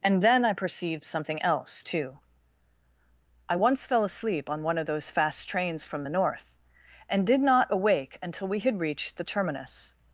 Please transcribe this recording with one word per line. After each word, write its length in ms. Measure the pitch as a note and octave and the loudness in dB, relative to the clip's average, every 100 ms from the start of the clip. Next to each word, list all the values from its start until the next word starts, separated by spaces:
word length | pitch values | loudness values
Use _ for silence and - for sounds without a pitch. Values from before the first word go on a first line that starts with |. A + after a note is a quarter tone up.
And 160 | G3 F#3+ | 2 4
then 260 | G#3 B3 | 6 6
I 80 | A#3+ | 4
perceived 500 | G3 F#3 - F3 D#3+ | 0 -2 -2 -2 -4
something 400 | - D#3+ D#3 D#3 | -4 -4 -4 -2
else 400 | F3+ D3 - - | 0 0 0 -4
too. 340 | - E3+ C3 C3 _ _ _ _ _ _ _ _ _ _ _ _ - | -2 -2 -4 -8 _ _ _ _ _ _ _ _ _ _ _ _ -4
"I 80 | |
once 300 | F3 A3 C4+ | 2 4 2
fell 200 | - A#3+ | 2 2
asleep 440 | G#3 - A3+ E3 - | 2 0 -2 -2 -2
on 140 | D3+ | -4
one 160 | D#3 E3 | -2 -2
of 80 | D#3 | -2
those 220 | D3+ - | -2 -2
fast 400 | - D#3 - - | 0 0 0 -4
trains 360 | F#3 F3+ D#3+ | -2 -2 -4
from 200 | - D3 | -6 -6
the 80 | C#3+ | -2
north, 500 | F3 E3+ A#2+ - - _ _ - - - | 0 0 -2 -16 -20 _ _ -20 -20 -4
and 160 | G3 | 0
did 140 | F#3+ C4 | 4 4
not 300 | C#4 B3+ - | 6 4 4
awake 480 | F#3+ G#3 E3+ C3+ - | 0 2 2 -2 -10
until 280 | F3 - F#3+ | -10 -6 -4
we 100 | G#3 | 0
had 220 | A3+ G#3 | 0 0
reached 360 | D#3+ D3 - - | -2 -2 -6 -6
the 80 | |
terminus. 720 | G#3 G#3 F3+ C3+ C3 - - _ _ | -4 -2 -2 -4 -6 -6 -8 _ _